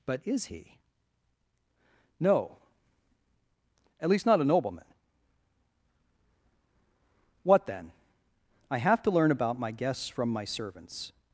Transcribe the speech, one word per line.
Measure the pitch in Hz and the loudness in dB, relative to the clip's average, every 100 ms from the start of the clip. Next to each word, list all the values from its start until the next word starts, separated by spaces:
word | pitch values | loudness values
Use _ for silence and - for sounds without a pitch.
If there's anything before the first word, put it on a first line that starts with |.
But | - 131 | -6 -6
is | 202 254 | -2 -4
he?"" | - 82 - _ _ _ _ _ _ _ _ _ _ _ _ _ _ _ | -4 -14 -16 _ _ _ _ _ _ _ _ _ _ _ _ _ _ _
No | 180 165 95 - _ _ _ _ _ _ _ _ _ _ _ _ _ _ | 2 2 0 -16 _ _ _ _ _ _ _ _ _ _ _ _ _ _
at | 165 | -2
least, | 202 | 0
not | 226 202 | 4 4
a | |
nobleman." | 139 170 110 87 - _ _ _ _ _ _ _ _ _ _ _ _ _ _ _ _ _ _ _ _ _ _ _ _ _ | 4 2 0 -12 -20 _ _ _ _ _ _ _ _ _ _ _ _ _ _ _ _ _ _ _ _ _ _ _ _ _
"What | 180 196 - | 4 4 4
then? | 95 82 _ _ _ _ _ _ _ _ | -10 -14 _ _ _ _ _ _ _ _
I | 127 | -2
have | 156 226 | 0 2
to | 220 | 2
learn | 175 156 | 2 2
about | 127 117 123 | 2 -2 -2
my | 113 | -8
guests | 113 127 127 - | -6 -6 -6 -10
from | - 120 | -4 -4
my | 110 104 | -4 -8
servants." | - 107 90 82 - - _ _ | -10 -12 -14 -18 -16 -16 _ _